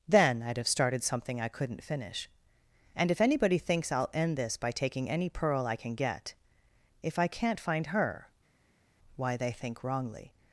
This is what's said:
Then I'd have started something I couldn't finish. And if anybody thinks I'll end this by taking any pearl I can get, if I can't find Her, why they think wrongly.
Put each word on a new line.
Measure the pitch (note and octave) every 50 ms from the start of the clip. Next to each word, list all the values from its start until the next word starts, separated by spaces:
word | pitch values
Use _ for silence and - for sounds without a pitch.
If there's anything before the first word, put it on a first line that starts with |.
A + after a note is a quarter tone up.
| _
Then | - F3+ G#3 F3 C3+ A#2+ A2+ A#2
I'd | A#2 A#2+
have | B2 A#2
started | - - - C#3 B2 B2 B2+ -
something | - C3 A#2+ - - B2 A#2+
I | A2+
couldn't | A#2 - - C#3+ B2 A2+ - -
finish. | - D#3 C#3 A#2 F2+ - - - - _ _ _ _ _ _ _ _ _ _ _ _ -
And | - F3 F3
if | F3 -
anybody | G#3+ B3 D4+ D4+ - F#3+ F3+
thinks | D#3+ - - F3 E3+ D#3+ -
I'll | D3 B2+ C3 - -
end | D#3 D#3+ E3 D#3+
this | C3+ B2 A2+ -
by | - B2 A#2+
taking | A#2+ - C3+ C3 - C3+ C3 A#2+
any | C3+ E3 F#3 E3+
pearl | _ - E3+ D#3 C#3+ C3+ B2+
I | A#2 A2+
can | - - A#2 A#2
get, | A2+ C3+ B2 F#2 C2+ _ - - _ _ _ _ _ _ _ _ _ _ _ _ _
if | - D#3+ -
I | - F3
can't | E3+ - - A#3 A#3 G#3+ -
find | - - D#3+ D#3 D#3+
Her, | C#3+ F3 G#3+ F3 A2+ D#2+ - - - _ _ _ _ _ _ _ _ _ _ _ _ _ _ - - -
why | - C3 B2+ B2
they | A#2+ B2+ A#2+
think | A#2+ - - A#2+ A#2 -
wrongly. | - C3 C3+ C3 C3 A#2 G#2+ - - B2+ _ _ _ _